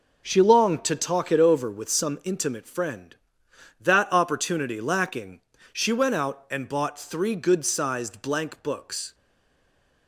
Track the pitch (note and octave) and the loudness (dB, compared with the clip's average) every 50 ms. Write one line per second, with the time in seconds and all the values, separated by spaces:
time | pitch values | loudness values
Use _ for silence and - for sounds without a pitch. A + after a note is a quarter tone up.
0 | _ _ _ _ _ - - F#3+ F#3 G#3 A#3 A#3 A3+ G3+ E3 C#3+ - - D#3+ - | _ _ _ _ _ 0 4 4 8 8 8 8 6 4 0 -2 -2 -4 -4 -4
1 | - - F3 F3+ E3 - E3 D3+ E3 E3+ E3 C#3 B2 A2+ G2+ G2+ A2 - - - | -2 -2 -2 -4 0 2 4 6 6 6 6 4 0 -8 -8 -8 -6 -4 -2 -2
2 | E3+ D3+ C#3+ - _ F#3 G3 F#3 - D3 A#2+ G#2+ _ - - F3 F3 D#3 A#2+ F#2+ | -2 -4 -6 -6 _ -8 -6 -4 -4 -6 -6 -6 _ -10 -6 -6 -6 -6 -6 -10
3 | F2+ E2 - _ _ _ _ _ _ _ _ - - - _ _ A2+ D#3+ F#3 G3 | -16 -20 -20 _ _ _ _ _ _ _ _ -20 -20 -20 _ _ 2 4 4 4
4 | G3+ - F3+ F3+ E3+ E3+ D3+ C#3+ - - F3 D#3+ C#3+ A#2+ A#2 G#2+ A2 C#3+ F3 F#3+ | 4 4 4 2 4 2 -2 -6 -4 -4 -4 -4 -4 -4 -6 -6 -4 -2 -2 -2
5 | F#3 F3+ - B2 G#2 F#2+ F#2 - _ _ _ _ - - _ - - G#3+ A#3 A3+ | -2 -4 -6 -10 -12 -12 -18 -20 _ _ _ _ -20 -14 _ -4 -2 -2 0 2
6 | C4 C4 A3 E3 C#3 C3+ C3+ - _ _ C#3 C#3 C3 G#2 C#3 C#3+ D3 C#3+ - - | 2 0 2 0 -2 -2 -4 -8 _ _ -8 -8 -6 -4 -2 -2 -2 -2 -4 -10
7 | - - - D#3+ F#3 A3 A3+ F3 C3 F3 F#3 E3 C#3 - - - D3 C3+ C3 B2 | -16 -12 -6 -4 -4 -4 -4 -2 2 2 2 2 2 -4 -2 -2 -2 -2 -2 -4
8 | A#2+ A2+ - G2+ - C3 D3 D#3 D#3+ D3 - _ - D3 C3 - - - - - | -6 -8 -12 -10 -6 -4 -4 -4 -4 -6 -10 _ -6 -6 -6 -6 -10 -12 -12 -12
9 | - - _ _ _ _ _ _ _ _ _ _ _ _ _ _ _ _ _ _ | -12 -12 _ _ _ _ _ _ _ _ _ _ _ _ _ _ _ _ _ _
10 | _ | _